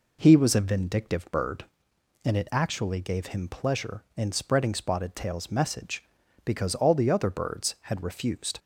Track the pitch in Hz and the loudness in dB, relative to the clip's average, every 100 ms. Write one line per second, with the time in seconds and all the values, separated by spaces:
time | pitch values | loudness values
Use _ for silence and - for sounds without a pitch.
0 | _ _ 156 156 131 107 98 98 92 107 | _ _ 10 10 8 2 2 -2 0 -2
1 | - 87 - 78 64 90 - _ _ _ | -2 -4 -2 -4 -4 -8 -16 _ _ _
2 | _ _ 120 104 101 127 160 - 101 92 | _ _ -2 -2 0 -2 -2 -4 -4 -4
3 | 92 92 - 98 87 - 131 139 - - | -2 -4 -4 -6 -6 -4 -4 -2 -6 -12
4 | _ - 104 - - 135 127 104 - 90 | _ -6 -4 -4 0 0 0 -2 -2 -2
5 | 90 - 92 87 - 107 156 - 62 - | -4 -6 -6 -6 -4 -2 -2 -4 -10 -12
6 | _ _ _ _ - 110 95 - 139 160 | _ _ _ _ -6 -2 -2 2 2 4
7 | 120 196 104 - - - - - - 98 | 2 2 0 -2 -6 -6 -8 -8 -8 -6
8 | 90 - 123 85 - - | -6 -4 -4 -4 -8 -10